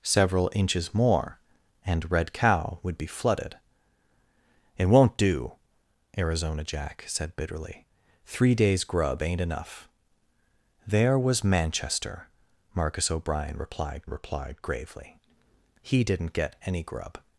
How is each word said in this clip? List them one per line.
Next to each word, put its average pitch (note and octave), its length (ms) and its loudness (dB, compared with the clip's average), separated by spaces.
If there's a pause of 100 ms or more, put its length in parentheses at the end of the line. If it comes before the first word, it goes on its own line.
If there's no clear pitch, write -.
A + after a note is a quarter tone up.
Several F#2 500 4
inches F#2+ 400 0
more, G#2+ 460 2 (460)
and E2 260 0
Red E2 220 0
Cow E2+ 500 2
would F2+ 140 -4
be D2+ 80 -6
flooded. - 520 -2 (1200)
"It F#2 100 2
won't B2 300 8
do," E2+ 360 0 (640)
Arizona D#2+ 460 -2
Jack D2 440 -10
said - 280 -8
bitterly. D#2 500 -10 (400)
"Three B2 300 2
days' G2+ 280 4
grub D2+ 380 0
ain't E2+ 200 -2
enough." - 460 -6 (1000)
"There A#2 320 4
was B2+ 240 2
Manchester," - 840 0 (460)
Marcus - 380 -2
O'Brien D2+ 460 -4
replied - 520 -8
replied C2+ 540 -8
gravely. - 580 -10 (600)
"He B2+ 220 2
didn't F2 300 -2
get D2+ 220 -2 (100)
any F2 180 -2
grub." - 360 -12 (200)